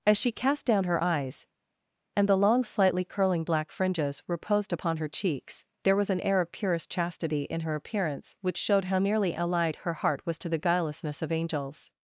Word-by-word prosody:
As 210 0 +7
she 245 - +4
cast 275 +5 0
down 205 -6 +3
her 170 -1 +1
eyes, 145 -7 -1 0.7
and 200 0 +3
the 195 - +6
long 215 +6 +5
slightly 190 -5 +2
curling 185 -3 +1
black 160 -1 -1
fringes 165 -7 -1
reposed 205 +3 0
upon 165 -1 -1
her 155 -1 -3
cheeks, 150 -2 -3 0.2
there 195 0 +5
was 205 0 +1
an 185 -1 +1
air 195 -1 +2
of 170 -1 -1
purest 175 -6 -2
chastity 165 -4 -1
in 165 - -4
her 160 -1 -2
appearance 155 -2 -4
which 185 -1 -1
showed 200 -2 +3
how 190 0 +1
nearly 200 -2 +1
allied 170 -2 0
her 170 - -3
heart 150 -2 -1
was 165 -1 -2
to 170 - -3
the 165 - +1
guilelessness 155 -3 -1
of 160 - -3
angels. 155 -4 -3
175 Hz, 200 wpm, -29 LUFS, 160-195 Hz, 0.7 s, As